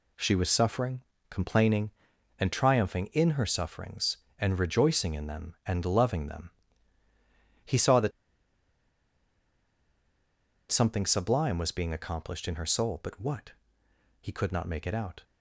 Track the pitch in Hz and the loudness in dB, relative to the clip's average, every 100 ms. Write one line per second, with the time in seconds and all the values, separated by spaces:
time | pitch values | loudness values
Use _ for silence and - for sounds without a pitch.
0 | _ - - 95 87 - 113 - 127 127 | _ -8 0 2 2 2 2 0 -4 -6
1 | _ _ _ - 92 110 110 107 107 _ | _ _ _ -6 0 4 4 4 -2 _
2 | _ _ _ _ 92 - 131 131 92 90 | _ _ _ _ -2 2 4 4 2 -2
3 | 98 151 170 143 104 - 82 - 92 95 | -2 0 2 2 -2 -2 -4 -8 -12 -6
4 | - - _ _ 101 92 87 113 151 160 | -6 -6 _ _ 0 2 2 4 2 2
5 | 87 76 76 76 80 - - 90 87 98 | -2 -4 -6 -8 -10 -10 -4 -2 2 2
6 | 123 85 71 76 82 _ _ _ _ _ | 2 0 -6 -10 -14 _ _ _ _ _
7 | _ _ _ _ _ _ - 123 - 127 | _ _ _ _ _ _ -2 2 6 4
8 | 107 _ _ _ _ _ _ _ _ _ | 4 _ _ _ _ _ _ _ _ _
9 | _ _ _ _ _ _ _ _ _ _ | _ _ _ _ _ _ _ _ _ _
10 | _ _ _ _ _ _ - - 113 104 | _ _ _ _ _ _ -2 2 2 2
11 | 95 101 87 127 156 85 82 - 82 80 | 0 0 2 0 2 0 -2 -2 -4 -4
12 | - 82 - - - 85 82 - 113 80 | -6 -8 -6 -8 -6 -4 0 0 0 -4
13 | - - 120 143 - - _ _ _ _ | -10 -8 -8 -8 -12 -20 _ _ _ _
14 | _ _ - - 95 87 85 78 87 107 | _ _ -12 -4 -4 -2 -4 -6 -4 -4
15 | 98 - _ _ | -6 -10 _ _